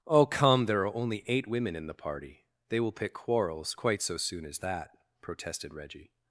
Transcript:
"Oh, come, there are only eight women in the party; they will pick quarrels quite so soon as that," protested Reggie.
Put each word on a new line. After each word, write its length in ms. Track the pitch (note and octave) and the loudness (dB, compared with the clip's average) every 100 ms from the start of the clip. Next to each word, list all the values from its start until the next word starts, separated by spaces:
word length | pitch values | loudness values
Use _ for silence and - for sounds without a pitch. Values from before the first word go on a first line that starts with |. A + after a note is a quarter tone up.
| - | 6
"Oh, 180 | D3+ | 6
come, 400 | C#3+ - C#3+ B2+ | 6 6 6 6
there 160 | A2 G#2 | 4 2
are 140 | G2 | 2
only 280 | A#2 A#2+ G#2+ - | -2 -2 -4 -2
eight 200 | B2+ G#2+ | -2 0
women 280 | A#2+ A2+ | -2 -2
in 120 | E2 D#2 | -4 -8
the 60 | |
party; 520 | D#2 D#2 D2 C#2 C#2 _ _ _ | -8 -6 -6 -10 -18 _ _ _
they 100 | A#2 | -2
will 120 | A2+ | -2
pick 220 | - G#2 | -2 -8
quarrels 640 | - - A#2 F#2 D#2+ D#2 | -6 0 2 2 -2 -8
quite 260 | - A#2+ G#2+ | -2 0 0
so 160 | - E2+ | -2 -4
soon 280 | - F2+ | -4 -6
as 140 | D#2 - | -10 -6
that," 320 | F#2 F2 D2 _ _ _ | -4 -4 -8 _ _ _
protested 520 | - E2+ F2 D#2 D2 | -12 -8 -8 -8 -10
Reggie. 380 | D2+ D2 D2 D#2 _ _ | -12 -14 -16 -20 _ _